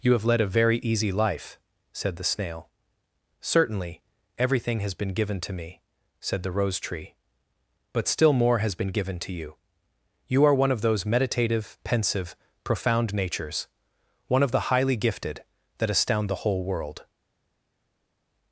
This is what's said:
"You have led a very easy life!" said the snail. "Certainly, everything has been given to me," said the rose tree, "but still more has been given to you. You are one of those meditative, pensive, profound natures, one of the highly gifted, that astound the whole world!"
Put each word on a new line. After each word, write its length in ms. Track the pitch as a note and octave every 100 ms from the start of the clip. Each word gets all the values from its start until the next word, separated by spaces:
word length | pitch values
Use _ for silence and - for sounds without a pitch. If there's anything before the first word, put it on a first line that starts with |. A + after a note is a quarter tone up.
"You 100 | B2+
have 120 | A#2+
led 160 | A2 A#2
a 60 | G2+
very 320 | G2+ A2+ A#2
easy 320 | A#2 G#2+ G#2
life!" 480 | F#2+ G#2+ D#2 - - _ _ _
said 240 | - G2 E2+
the 80 |
snail. 460 | - - F2+ E2 - _ _ _ _ _ _ _
"Certainly, 600 | - E3 C3+ G#2 F2 E2+ _ _ _ -
everything 420 | B2+ C3 A#2+ A2+
has 140 | G2+
been 180 | - F#2+
given 300 | F#2+ G#2 G2
to 100 | -
me," 300 | F#2 E2 - _ _ _ _
said 200 | - G2
the 100 | F#2
rose 280 | F#2 G2+ F#2
tree, 360 | - E2 D#2 _ _ _ _ _ _ _ _
"but 160 | A#2+ -
still 240 | - D#3
more 280 | C3 A#2+ A#2
has 140 | A2
been 180 | - G2
given 280 | F#2+ F#2+ F2+
to 140 | -
you. 220 | F2 D2+ - _ _ _ _ _ _ _
You 200 | C3 D3
are 80 |
one 180 | C#3 C3+
of 80 | A#2+
those 240 | A2+ G#2+
meditative, 720 | G2 A#2+ C3 - A#2 A2+ G#2+ -
pensive, 500 | - A#2+ G#2+ G2 F2+ - _ _
profound 480 | - G#2+ A#2+ A#2 A2+
natures, 560 | G2+ F#2 - D2+ - - _ _ _ _ _ _
one 140 | B2+
of 100 | C#3
the 200 | A#2 -
highly 240 | B2+ C3+ A#2+
gifted, 480 | A2+ - D#2+ C#2+ - _ _ _
that 100 | G#2
astound 400 | G2+ - A2 G#2
the 180 | F#2+ G#2+
whole 160 | F#2+
world!" 400 | F#2 F2 D2+ D2+ - _ _ _ _ _ _ _ _ _ _ _ _ _ _